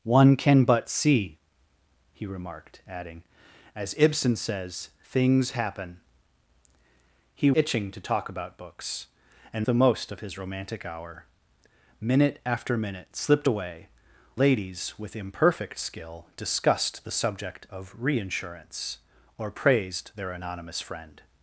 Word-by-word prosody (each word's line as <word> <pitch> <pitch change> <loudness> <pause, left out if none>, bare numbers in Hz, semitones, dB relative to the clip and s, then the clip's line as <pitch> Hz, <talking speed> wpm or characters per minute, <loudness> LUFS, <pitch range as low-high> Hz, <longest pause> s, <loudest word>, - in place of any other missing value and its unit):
"One 135 +4 +9
can 135 0 +7
but 120 -2 +3
see," 110 - +3 0.7
he - - -10
remarked, 90 -5 -11
adding, 85 -2 -11 0.5
"as 100 -2 -5
Ibsen 150 -5 +5
says, 95 -5 -5
'things 130 0 +3
happen.'" 100 -7 -5 1.4
He 140 - +4
itching 125 -11 +1
to - - -13
talk - - -2
about - - -9
books - - -7 0.4
and 110 -1 -4
the 125 - +1
most 125 -1 +3
of - - -11
his 100 -4 -9
romantic 95 +3 -8
hour. 85 0 -11 0.7
Minute 135 +6 +3
after 120 0 -1
minute 100 -4 -7
slipped 145 -1 +3
away, 90 -10 -2 0.5
ladies, 105 -9 +1
with 105 +1 -10
imperfect 100 -2 0
skill, 85 +1 -8
discussed - - +1
the - - -10
subject - - -2
of 95 0 -13
reinsurance 95 - -4 0.4
or 105 -2 -7
praised 95 -10 +1
their 95 -3 -6
anonymous 90 -2 -7
friend. 80 -2 -12
100 Hz, 125 wpm, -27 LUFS, 90-125 Hz, 1.4 s, One